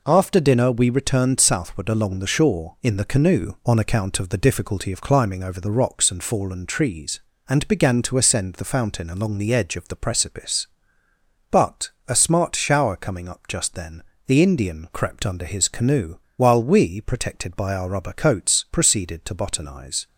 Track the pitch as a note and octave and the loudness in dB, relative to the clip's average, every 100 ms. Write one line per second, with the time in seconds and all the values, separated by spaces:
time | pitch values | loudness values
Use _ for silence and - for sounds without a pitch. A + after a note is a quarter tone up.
0 | - F3 - G3 C#3 A#2+ B2+ A#2 B2 B2+ | 4 4 4 4 6 4 4 4 2 2
1 | - C3 B2+ B2+ - G2+ E2+ - G2 A2 | 0 2 2 2 2 2 -4 -8 -4 -2
2 | G#2 F#2+ F#2+ - D#3 F2 D#2+ _ B2+ G2 | -2 -4 -4 2 2 2 -6 _ -2 -2
3 | G2+ C3+ D#3+ D3 - - - A2+ G#2 A#2 | 0 2 4 2 -2 -4 2 2 4 0
4 | F#2+ - F#2+ G2 C3+ - - F#2+ - F#2 | 0 -4 -4 2 2 2 -4 -4 -4 -8
5 | - C#3 A2 F#2 F#2 F2+ F#2+ A2 B2 - | 2 2 2 -4 -8 -6 -2 0 -2 0
6 | - F2+ - A2 G2 F2+ F2+ - D3 D#2+ | -2 -2 -4 -4 -4 -6 -8 -2 -2 -2
7 | C#2+ - _ _ - C3+ - F#3 C#3+ A#2+ | -10 -12 _ _ -2 0 0 0 2 2
8 | - B2+ A#2+ A#2 F#2 - - C3+ G#2+ - | 0 0 2 0 -4 -8 -4 -2 -2 -6
9 | E2 F2+ A2 G2+ G#2 B2 F2+ F2 - F2 | -8 -6 -4 -4 0 0 0 -6 -8 -6
10 | - A2 - - - - - _ _ _ | -4 -2 -4 -8 -6 -6 -6 _ _ _
11 | _ _ _ _ _ F#3 G#2 _ - _ | _ _ _ _ _ 2 2 _ -14 _
12 | - - - E3+ E3+ - - D3 B2+ F2+ | -2 2 4 4 2 -2 0 2 2 -2
13 | - F2+ F2+ F2 - F2+ - - D#2+ E2 | -8 -10 -10 -14 -10 -6 -6 -8 -12 -16
14 | - _ - C3+ F#3+ E3+ F#2 D#2+ D#2+ - | -20 _ 2 4 4 2 -2 -6 -12 -4
15 | A#2 - G#2+ F2+ E2+ G#2 - - A#2+ D3 | -4 -2 -6 -4 -8 -2 -2 0 2 2
16 | E2 E2+ _ - B2 A#2+ A#2 G#3 G#2 F#2+ | -2 -12 _ 2 4 4 4 2 2 -2
17 | - B2+ - - F#2 - G2 G2 F#2 G2 | -6 -2 -2 -4 -10 -6 -4 -4 -4 -6
18 | E2+ - D#3+ G2+ - - - - - A2 | -8 0 2 2 0 -2 -2 0 2 2
19 | E2+ E2 - E2+ G2 - D2 C2+ C2+ - | -4 -10 -12 -6 -6 -6 -8 -14 -10 -10
20 | - | -10